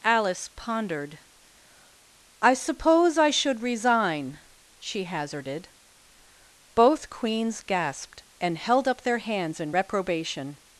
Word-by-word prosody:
Alice 215 Hz, -5 st, +2 dB
pondered. 165 Hz, -10 st, -6 dB, 1.2 s
I 240 Hz, +3 st, +8 dB
suppose 320 Hz, +5 st, +3 dB
I 305 Hz, -2 st, +6 dB
should 275 Hz, -3 st, +2 dB
resign," 220 Hz, -, 0 dB, 0.4 s
she 205 Hz, -4 st, -5 dB
hazarded. 150 Hz, -2 st, -7 dB, 1.1 s
Both 255 Hz, +6 st, +5 dB
Queens 225 Hz, -1 st, -3 dB
gasped 170 Hz, -8 st, -4 dB, 0.2 s
and 175 Hz, -2 st, -2 dB
held 245 Hz, -, +2 dB
up 255 Hz, -1 st, 0 dB
their 240 Hz, -1 st, 0 dB
hands 200 Hz, -8 st, -4 dB
in 160 Hz, -3 st, -6 dB
reprobation. 170 Hz, -6 st, -3 dB
210 Hz, 105 wpm, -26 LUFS, 160-245 Hz, 1.2 s, I